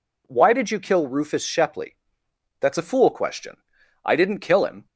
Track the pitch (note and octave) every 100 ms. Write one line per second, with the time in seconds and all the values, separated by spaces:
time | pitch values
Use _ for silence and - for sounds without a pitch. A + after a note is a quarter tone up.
0 | _ _ _ B2 F3+ C4 G#3+ G#3+ - F#3
1 | C#3 C#3 D3 D#3 - - D#3 - - _
2 | _ _ _ _ _ _ C#3 - - C4
3 | F#3+ - D2+ - - - _ _ _ _
4 | - C3 F#3+ G3+ - F#3+ G#2+ G2 _